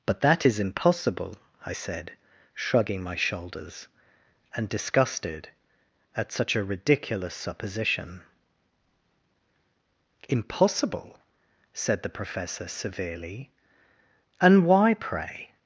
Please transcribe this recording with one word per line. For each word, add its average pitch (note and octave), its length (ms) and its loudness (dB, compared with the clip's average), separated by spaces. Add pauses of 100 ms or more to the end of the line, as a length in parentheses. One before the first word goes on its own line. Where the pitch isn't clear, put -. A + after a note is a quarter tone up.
"But - 160 0
that D3 260 4
is G#2+ 140 4
impossible," F#2+ 760 0 (280)
I F#2 80 -8
said E2 420 -8 (420)
shrugging G2+ 480 0
my F2+ 120 -6
shoulders, F2 720 -6 (680)
and A2 140 -2
disgusted - 800 0 (680)
at - 180 -4
such - 220 -2
a G#2 100 0
ridiculous G2 720 0
supposition. F#2 880 -6 (2000)
"Impossible?" - 920 0 (540)
said - 300 -2
the G2 60 -6
Professor F#2 580 -8
severely; F2+ 840 -8 (920)
"and F#3 240 10
why, G3+ 300 6
pray?" - 560 -8 (140)